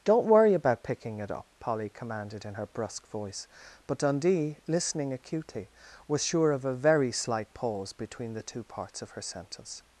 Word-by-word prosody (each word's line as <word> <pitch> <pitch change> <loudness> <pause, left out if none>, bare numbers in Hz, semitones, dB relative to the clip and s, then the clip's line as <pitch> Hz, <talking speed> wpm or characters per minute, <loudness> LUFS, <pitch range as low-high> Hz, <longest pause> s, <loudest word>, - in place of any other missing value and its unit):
"Don't 220 +4 +6
worry 215 -2 +9
about 130 -9 +2
picking 110 -3 -6
it 105 - -7
up," - - -8
Polly 110 -1 -3
commanded 105 -2 -9
in 105 -1 -11
her 105 -1 -5
brusque 105 -2 -7
voice, 105 -2 -8 0.4
but - - -3
Dundee, 150 +2 +2
listening 160 -4 0
acutely, 130 - -7 0.4
was 150 -1 +1
sure 160 -3 +4
of 135 -2 -2
a 135 - 0
very 140 0 +5
slight 110 -1 -2
pause 100 -5 -4
between 115 +2 -9
the 110 - -7
two 120 +2 -9
parts - - -10
of - - -14
her - - -11
sentence. - - -10
125 Hz, 180 wpm, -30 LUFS, 110-150 Hz, 0.4 s, worry